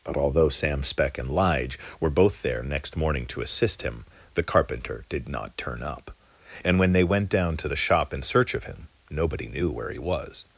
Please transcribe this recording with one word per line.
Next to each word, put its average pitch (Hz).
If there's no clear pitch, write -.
But -
although 71
Sam 71
Speck -
and 64
Lige 73
were 80
both 90
there 60
next 69
morning 76
to -
assist -
him, 57
the 80
carpenter -
did 67
not 53
turn 60
up, 69
and 92
when 92
they 92
went 98
down 87
to 76
the 69
shop 78
in 71
search -
of -
him, -
nobody 76
knew 73
where 57
he 57
was. 71